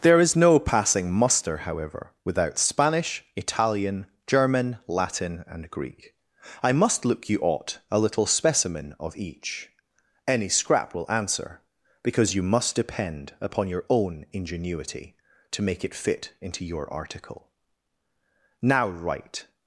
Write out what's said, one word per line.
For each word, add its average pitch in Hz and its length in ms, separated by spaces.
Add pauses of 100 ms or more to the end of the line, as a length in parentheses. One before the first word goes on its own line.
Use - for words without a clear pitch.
There 170 180
is 170 160
no 165 220
passing 101 540
muster, 95 460
however, 80 560 (120)
without 87 320
Spanish, - 680 (120)
Italian, 101 720 (180)
German, 131 640
Latin, 87 580
and 82 240
Greek. - 460 (480)
I 127 80
must 165 340
look - 240
you 107 140
ought - 380 (120)
a 107 80
little 107 260
specimen 82 720
of 80 200
each. - 500 (580)
Any 117 220
scrap - 480
will 85 160
answer, - 520 (420)
because 107 320
you 95 80
must 107 320
depend 80 640
upon 101 280
your 90 220
own 92 420
ingenuity 87 840 (340)
to - 140
make 95 200
it - 120
fit - 440
into 92 240
your 82 300
article. - 540 (1120)
Now 127 260
write! 85 600 (200)